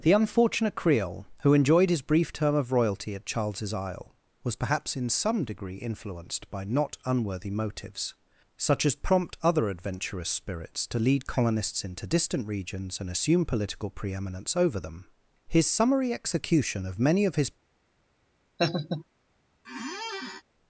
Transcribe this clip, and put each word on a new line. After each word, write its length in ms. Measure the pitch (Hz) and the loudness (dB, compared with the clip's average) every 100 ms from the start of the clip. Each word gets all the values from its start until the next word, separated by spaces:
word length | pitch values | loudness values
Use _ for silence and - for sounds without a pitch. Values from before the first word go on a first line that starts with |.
The 120 | 214 | 6
unfortunate 600 | 208 220 - 233 - 220 | 4 4 4 4 4 -2
Creole, 540 | - 175 127 90 92 90 - | 2 4 4 2 -6 -14 0
who 120 | 143 | 4
enjoyed 360 | 147 135 165 185 | 6 6 6 6
his 120 | 165 | 2
brief 300 | - 156 170 | 2 2 2
term 240 | - 151 | 0 2
of 160 | 147 123 | 2 2
royalty 440 | 127 113 98 - | 2 2 0 -6
at 100 | 98 | -8
Charles's 480 | - 120 107 101 104 | -6 -2 -2 -4 -6
Isle 420 | 101 95 - - _ _ _ | -4 -4 -8 -14 _ _ _
was 140 | 123 | -6
perhaps 400 | - 107 147 - | -4 -2 -2 -2
in 140 | 139 123 | -6 -2
some 340 | - 208 226 | -2 0 -2
degree 320 | 127 101 95 | -4 -6 -8
influenced 760 | 95 120 107 104 87 85 - - | -6 -6 -6 -8 -10 -8 -10 -8
by 140 | 98 | -8
not 340 | 98 131 143 - | -2 -2 -2 -6
unworthy 440 | 127 127 104 92 98 | -2 0 0 -4 -4
motives; 640 | 101 110 - 101 - - - _ _ _ | -4 -4 -6 -12 -8 -10 -10 _ _ _
such 300 | _ - 143 | _ 0 2
as 100 | 147 | 2
prompt 400 | - - 185 165 - | 0 2 2 2 0
other 260 | 165 160 107 | 2 2 0
adventurous 600 | 87 101 92 - 92 82 | -2 -6 -6 -6 -6 -6
spirits 580 | - - 85 - - - | -6 -6 -8 -8 -8 -4
to 120 | 120 | 0
lead 280 | 117 139 - | 2 2 0
colonists 560 | - 117 110 104 - | 0 2 2 -2 -6
into 240 | 95 90 92 | -8 -8 -2
distant 400 | 170 - 160 104 | -2 0 -2 -2
regions 540 | 101 92 95 95 - | -4 -4 -6 -8 -6
and 80 | 92 | -6
assume 360 | 87 - 175 | -2 4 4
political 440 | 165 120 104 - 101 | 4 0 -2 -4 -8
preeminence 680 | - 101 95 98 92 104 | -6 -6 -4 -6 -8 -4
over 240 | 175 175 107 | 2 2 0
them. 320 | 82 82 - _ _ _ | -6 -12 -16 _ _ _
His 240 | - 165 160 | 2 2 2
summary 440 | - 240 269 254 | 2 2 4 0
execution 720 | - - 160 - 165 - 98 | -4 -4 -4 2 2 2 -4
of 120 | 92 92 | -6 2
many 280 | 135 185 | 4 4
of 100 | 202 | 2
his 160 | 156 139 _ _ _ _ _ _ _ _ _ _ _ 170 175 147 151 - _ _ _ _ _ - 254 254 381 453 392 247 - _ _ | 2 -2 _ _ _ _ _ _ _ _ _ _ _ 0 0 -4 -6 -6 _ _ _ _ _ -16 -12 -10 -8 -8 -8 -10 -14 _ _